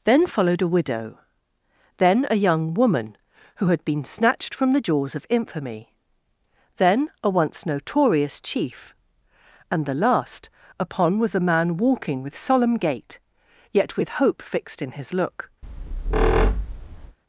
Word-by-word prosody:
Then 265 +11 +6
followed 185 - +1
a - - +2
widow, 130 -11 -2 0.8
then 190 +9 +5
a - - +4
young 165 -6 +2
woman, 165 - +1 0.4
who 190 - +1
had 170 -3 +1
been 150 -2 -2
snatched 230 - +1
from 265 -1 +2
the 285 - +4
jaws 145 - -1
of 150 - -8
infamy; 150 - -4 0.8
then 205 - +3
a 205 - +3
once 175 -4 0
notorious 150 - +1
chief; - - -6 0.8
and 160 -4 0
the 135 -1 -3
last 245 +7 +1 0.3
upon 180 +2 0
was 225 -2 0
a 185 -2 +1
man 165 0 +2
walking 210 - 0
with 140 +2 -8
solemn 245 -4 +3
gait, 155 - -4 0.5
yet - - +1
with - - -3
hope - - +2
fixed - - -6
in 135 -3 -6
his 140 +2 -10
look. 180 -2 -4
175 Hz, 140 wpm, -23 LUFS, 150-230 Hz, 0.8 s, Then